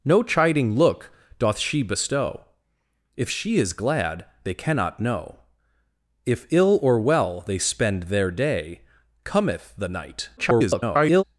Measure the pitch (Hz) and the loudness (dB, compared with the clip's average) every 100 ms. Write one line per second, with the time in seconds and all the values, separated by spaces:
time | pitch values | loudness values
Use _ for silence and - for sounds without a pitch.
0 | 135 196 240 - 165 151 117 110 160 87 | 4 2 2 2 2 2 0 4 2 2
1 | - _ _ - 110 104 - 151 107 101 | -12 _ _ -2 -2 0 -4 -2 -2 -4
2 | - 139 101 - _ _ _ _ _ _ | -4 -4 -4 -8 _ _ _ _ _ _
3 | _ - 120 - 202 220 98 85 113 156 | _ -8 -6 -6 -2 0 0 -2 -2 -2
4 | 82 82 - _ - 90 - 147 87 - | -4 -6 -16 _ -8 -6 -2 -2 -2 -2
5 | 113 101 80 - _ _ _ _ _ _ | -4 -4 -8 -20 _ _ _ _ _ _
6 | _ _ - 151 - 165 190 202 135 117 | _ _ -4 -4 2 2 4 4 4 2
7 | 113 160 92 87 92 95 - - 110 98 | 4 2 0 -4 -6 -4 -4 -2 -2 -2
8 | 85 101 95 87 147 101 78 85 _ _ | -2 0 0 -2 -2 -4 -6 -16 _ _
9 | _ _ - 226 190 85 - - 92 90 | _ _ -2 0 0 -4 -10 -8 -6 -6
10 | 71 - - - - 117 104 101 113 139 | -10 -12 -14 -8 2 4 4 0 0 2
11 | 156 180 190 | 4 4 2